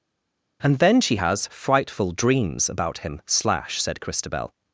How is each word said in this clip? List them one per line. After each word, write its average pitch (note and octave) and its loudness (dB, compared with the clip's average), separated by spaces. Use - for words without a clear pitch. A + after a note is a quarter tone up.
And C#3+ 4
then G#3+ 6
she A#2+ 2
has F#2+ 0
frightful C3 0
dreams A2 0
about E2+ -4
him D2 -8
slash - -2
said - -6
Christabel. - -6